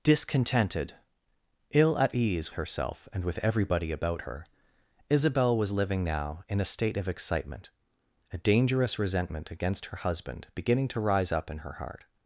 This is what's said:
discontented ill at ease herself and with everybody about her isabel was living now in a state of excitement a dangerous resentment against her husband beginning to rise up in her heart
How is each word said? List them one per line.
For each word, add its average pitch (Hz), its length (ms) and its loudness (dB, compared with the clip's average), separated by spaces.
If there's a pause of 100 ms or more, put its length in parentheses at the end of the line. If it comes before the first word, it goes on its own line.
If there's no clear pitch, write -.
discontented 120 880 2 (800)
ill 156 260 4
at 131 160 2
ease 101 380 0
herself - 580 -4
and 90 140 -4
with 87 140 -2
everybody 92 520 0
about 85 320 -2
her 67 240 -10 (640)
isabel 135 460 4
was 104 160 0
living 98 320 0
now 76 460 -4
in 101 100 2
a 98 60 2
state - 320 0
of 92 100 -2
excitement 78 640 -4 (640)
a 92 40 -8
dangerous 123 640 2
resentment 90 500 -2
against 90 360 -2
her - 120 -12
husband 85 580 -4
beginning 123 340 0
to - 100 -4
rise 98 320 2
up 80 180 -2
in 78 100 -8
her 73 140 -12
heart - 300 -10 (220)